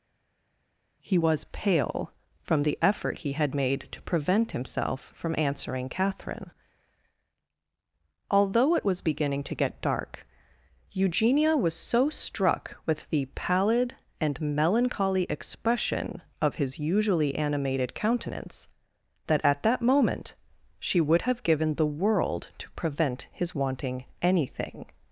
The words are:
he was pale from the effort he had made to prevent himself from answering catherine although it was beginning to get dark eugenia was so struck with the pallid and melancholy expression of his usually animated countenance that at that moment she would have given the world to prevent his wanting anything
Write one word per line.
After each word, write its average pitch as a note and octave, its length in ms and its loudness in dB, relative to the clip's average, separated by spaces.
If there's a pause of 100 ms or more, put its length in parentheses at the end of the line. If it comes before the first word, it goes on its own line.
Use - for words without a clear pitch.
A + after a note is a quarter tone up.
(1000)
he - 180 2
was D#3+ 300 2
pale - 680 -2 (300)
from D3 220 0
the D3 180 0
effort - 380 0
he C3+ 140 -4
had C#3+ 200 0
made C3+ 380 -2
to - 100 -14
prevent F#3 500 0
himself - 640 -4
from E3 240 -4
answering C3+ 520 -2
catherine - 640 -4 (1800)
although G3+ 460 4
it - 80 0
was F#3 160 0
beginning C#3+ 440 0
to D3+ 120 -6
get - 240 -2
dark - 460 -4 (640)
eugenia B3 640 2
was F#3 180 2
so C4 360 0
struck - 760 -2
with - 240 -2
the C#3 160 0
pallid A3 680 0 (240)
and D3 220 0
melancholy F#3+ 880 2
expression - 920 -2 (200)
of D3+ 140 2
his C3+ 240 -2
usually E3+ 560 2
animated C3+ 580 0
countenance - 760 -4 (600)
that D3+ 160 4
at C#3+ 180 4
that A#3 200 2
moment F#3+ 520 2 (460)
she - 200 0
would D#3+ 220 4
have B3 220 -2
given D#3 320 2
the D#3 100 2
world D3+ 720 0
to - 140 -14
prevent C#3+ 600 -2
his - 220 -4
wanting C3 520 -4 (160)
anything - 640 0 (260)